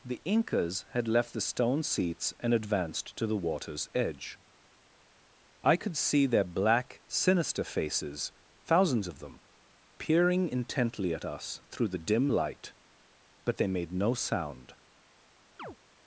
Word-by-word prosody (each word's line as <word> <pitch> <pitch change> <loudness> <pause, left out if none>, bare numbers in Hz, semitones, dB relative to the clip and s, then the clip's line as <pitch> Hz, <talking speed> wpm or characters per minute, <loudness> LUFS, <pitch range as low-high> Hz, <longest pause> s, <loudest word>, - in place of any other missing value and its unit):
The 125 -1 -7
Incas 175 - 0
had 120 -1 -1
left 120 +1 +2
the 110 -4 -1
stone 125 +6 +1
seats 85 - 0
and 120 0 +1
advanced 105 -7 -1
to 115 - -1
the 110 0 0
water's 80 -4 -4
edge. - - -3 1.2
I - - +7
could 185 0 -5
see 145 -1 +4
their 120 -6 +4
black, 110 +7 +1
sinister 185 -4 +2
faces, 75 -1 -2 0.3
thousands 165 - +3
of 80 -6 -10
them, - - -15 0.6
peering 175 +2 +3
intently 120 - -1
at - - -6
us - - -7
through 115 - -1
the 90 -1 -4
dim 115 +12 +2
light, - - -1 0.7
but - - -1
they - - +2
made 90 -3 -3
no 100 +7 +1
sound. 75 - -3
115 Hz, 135 wpm, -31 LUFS, 90-135 Hz, 1.2 s, I